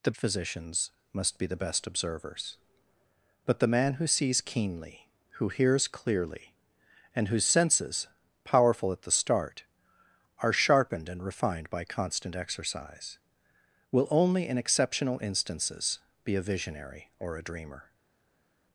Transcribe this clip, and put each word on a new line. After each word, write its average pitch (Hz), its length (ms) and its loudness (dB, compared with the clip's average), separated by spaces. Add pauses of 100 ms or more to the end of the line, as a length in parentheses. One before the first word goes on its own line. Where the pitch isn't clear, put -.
The - 140 4
physicians 87 720 -4 (220)
must 92 240 -2
be 95 80 -2
the 90 180 -4
best - 240 -4
observers, 82 680 -6 (880)
but - 140 2
the 120 80 4
man 127 280 2
who 160 120 -2
sees 131 340 2
keenly, 87 720 -4 (220)
who 104 180 0
hears 135 360 4
clearly, - 680 -4 (600)
and 107 140 2
whose 110 160 2
senses, - 640 2 (360)
powerful 120 480 4
at 90 120 -6
the 85 80 -10
start, - 540 0 (760)
are 113 240 2
sharpened 101 480 4
and 90 120 -8
refined 92 460 -2
by 87 160 -4
constant 92 500 -4
exercise, - 840 -8 (760)
will 139 180 4
only 180 360 4
in 127 100 -2
exceptional 127 640 0
instances - 760 -4 (260)
be 101 100 0
a 95 80 0
visionary 80 760 -6
or 85 180 -6
a 82 80 -10
dreamer. 80 460 -12 (840)